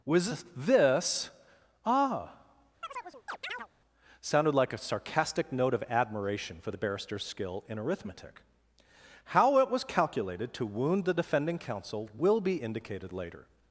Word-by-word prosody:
was 175 Hz, -, +2 dB
This" -, -, +4 dB, 0.6 s
Ah!" 270 Hz, +4 st, +1 dB, 1.8 s
sounded 150 Hz, 0 st, +3 dB
like 130 Hz, -3 st, +4 dB
a -, -, -4 dB
sarcastic 155 Hz, -, -2 dB
note 130 Hz, 0 st, +2 dB
of 120 Hz, -, 0 dB
admiration 105 Hz, -6 st, -2 dB
for 110 Hz, -, -7 dB
the 100 Hz, -, -9 dB
barrister's 100 Hz, 0 st, -4 dB
skill 95 Hz, -2 st, -7 dB
in 110 Hz, -1 st, -7 dB
arithmetic. 105 Hz, -, -7 dB, 0.9 s
How 265 Hz, +2 st, +7 dB
it 265 Hz, -, +6 dB
was 255 Hz, +1 st, -1 dB
calculated 115 Hz, -, -1 dB
to 125 Hz, -, -3 dB
wound 140 Hz, -, 0 dB
the 185 Hz, -, +3 dB
defending 170 Hz, -1 st, 0 dB
counsel 105 Hz, 0 st, -7 dB
will 200 Hz, -, +4 dB
be 185 Hz, -1 st, 0 dB
indicated 110 Hz, -, -8 dB
later. 90 Hz, -2 st, -10 dB
125 Hz, 125 wpm, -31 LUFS, 105-170 Hz, 1.8 s, How